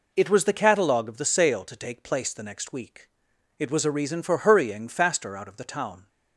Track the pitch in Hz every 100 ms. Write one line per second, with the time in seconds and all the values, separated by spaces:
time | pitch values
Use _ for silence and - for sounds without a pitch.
0 | _ - 180 202 185 202 214 208 170 123
1 | 117 113 147 - 165 107 92 123 123 120
2 | - 143 113 - 104 98 - 139 110 -
3 | _ _ _ _ _ _ 147 156 156 147
4 | 143 165 165 160 196 214 120 101 113 -
5 | 175 151 104 98 98 95 123 147 117 92
6 | 95 _ _